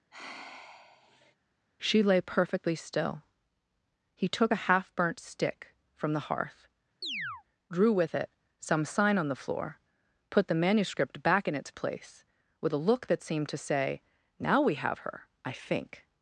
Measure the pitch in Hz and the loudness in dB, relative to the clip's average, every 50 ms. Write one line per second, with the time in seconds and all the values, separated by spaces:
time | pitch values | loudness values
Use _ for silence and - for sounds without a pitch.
0 | _ _ - - - - - - - - - - - - - - - - - _ | _ _ -20 -16 -16 -14 -14 -14 -16 -16 -16 -18 -20 -20 -20 -20 -20 -20 -20 _
1 | _ _ _ _ _ _ _ _ _ _ _ _ _ _ _ _ - - - 214 | _ _ _ _ _ _ _ _ _ _ _ _ _ _ _ _ -2 2 4 4
2 | 208 202 190 185 - - - 190 180 - - 185 - 170 165 156 - - - 151 | 6 6 4 4 2 2 2 2 2 2 0 -2 -2 -2 -2 -2 -8 -4 -2 -2
3 | 160 147 - 151 _ _ _ _ _ _ _ _ _ _ _ _ _ _ _ _ | -2 -2 -4 -8 _ _ _ _ _ _ _ _ _ _ _ _ _ _ _ _
4 | _ _ _ _ 196 180 - - 226 220 226 185 - - 185 185 185 _ _ - | _ _ _ _ -2 -2 2 0 2 2 2 0 2 2 2 2 2 _ _ -2
5 | 180 165 165 - - - - - 160 156 - _ - - _ _ _ _ _ _ | 0 0 -2 -6 -14 -18 -4 -2 -2 -2 -2 _ -20 -20 _ _ _ _ _ _
6 | - 151 151 151 - - - - - 147 - _ - _ _ _ _ _ _ _ | -2 -2 -2 -2 -2 -4 -2 -2 -2 -6 -6 _ -20 _ _ _ _ _ _ _
7 | 719 740 - - 807 1077 1077 906 784 _ _ _ _ _ 180 175 208 233 220 185 | -10 -8 -6 -6 -6 -8 -10 -12 _ _ _ _ _ _ 2 4 4 4 6 4
8 | 165 160 - 135 - _ _ _ _ _ _ _ - - 165 156 156 - - - | 0 0 -2 -4 -4 _ _ _ _ _ _ _ -2 0 0 0 0 0 2 2
9 | 208 208 208 190 160 143 131 - - - - - - 160 156 _ _ _ _ _ | 4 4 4 2 0 -2 -4 -4 -4 -4 -4 -4 -4 -8 -10 _ _ _ _ _
10 | _ _ _ _ _ _ - 208 190 - 170 165 170 180 214 220 190 - - - | _ _ _ _ _ _ 2 2 2 2 0 2 2 4 4 2 2 0 0 -2
11 | 143 - - 147 _ 170 180 202 - - 151 135 - - _ - - 135 - - | -2 -2 -2 -2 _ 2 2 4 2 -2 -4 -4 -8 -10 _ -6 -4 -4 -4 -6
12 | - - - - _ _ _ _ _ _ _ _ - 156 151 143 156 190 240 254 | -12 -20 -20 -20 _ _ _ _ _ _ _ _ -2 -2 0 2 2 2 2 2
13 | - - 175 165 - - 165 151 151 - - 143 - - 156 139 135 143 143 - | 2 -2 -2 -2 0 -4 -2 -2 -2 -4 -6 -10 -4 -2 0 0 0 -2 -4 -8
14 | _ _ _ _ _ _ _ _ 175 - 202 269 302 233 151 127 131 123 - - | _ _ _ _ _ _ _ _ 0 2 4 4 4 2 0 0 -2 -4 -4 -4
15 | - - - - - _ _ _ - 135 123 - - - 175 - - - - - | -8 -10 -12 -12 -20 _ _ _ -10 -10 -10 -10 -6 -4 -4 -4 -4 -8 -18 -20
16 | _ _ _ _ | _ _ _ _